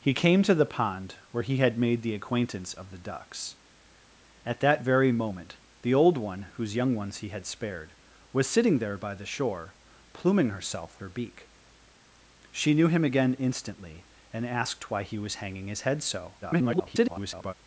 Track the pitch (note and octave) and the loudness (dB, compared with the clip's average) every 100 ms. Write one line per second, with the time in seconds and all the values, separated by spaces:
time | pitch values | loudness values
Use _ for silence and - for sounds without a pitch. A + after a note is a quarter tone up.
0 | C#3+ C3 E3+ F#3 G3 F3 C#3+ - A2 F#2 | 2 4 6 6 6 4 4 2 -2 -2
1 | F#2+ - - A#2+ A#2 C3+ C3 A2+ A#2+ A#2 | -10 -16 -8 -4 -2 2 2 4 2 2
2 | A2+ G#2 - A#2+ A#2 G2 F2+ - F#2 F#2+ | -2 -6 -2 0 0 -4 -10 -12 -14 -12
3 | G2+ D2+ - - - - _ _ _ _ | -10 -12 -12 -12 -12 -14 _ _ _ _
4 | _ _ _ - A#2+ A#2 C#3 D3 B2 C3 | _ _ _ -12 -6 2 4 4 4 6
5 | C3+ A#2 A2 F#2 D#2 - _ _ A#2+ C3 | 6 4 -2 -6 -12 -18 _ _ 2 6
6 | F3 D3+ G#2 F#2 F#2+ - A2 A2 B2+ A2+ | 6 4 -4 -8 -10 -6 -4 0 0 0
7 | G2+ - G#2 G2+ F2+ - A2 F2 D#2+ - | -4 -8 -8 -8 -10 -8 -8 -8 -14 -20
8 | _ - - C3 C3+ A3 A#3+ C#3+ G#2+ G2+ | _ -20 -4 0 2 4 4 2 0 -4
9 | G#2 G2 G2+ - C3 F2+ D#2+ - _ - | -8 -8 -10 -4 -2 -4 -10 -18 _ -20
10 | _ - F3 G3+ B2+ G2 - G2 E2 - | _ -2 2 4 2 -2 -8 -8 -10 -14
11 | G2 F#2 A#2 - - - _ _ _ _ | -12 -8 -10 -12 -20 -20 _ _ _ _
12 | _ _ _ _ - - D3+ D3+ E3 E3+ | _ _ _ _ -16 -2 2 4 4 4
13 | D3+ C3+ B2+ B2+ B2+ A#2+ - F#2+ F2 D#2+ | 2 4 2 2 -2 -2 -10 -14 -16 -18
14 | - - - A2+ A#2+ A#2+ A#2+ - - G2+ | -20 -20 -12 -8 -4 -2 -2 -4 -4 -4
15 | G2 G#2+ G#2 - G2 F#2+ G2 G#2+ C3 D3+ | -4 -6 -6 -8 -8 -8 -8 -4 -2 -2
16 | - F#2+ F2 - G2 E3+ B2 E3+ - - | -4 -8 -10 -12 -2 0 2 0 -2 0
17 | A#3 - G2 F#2 F#2+ - | 0 0 -10 -8 -10 -10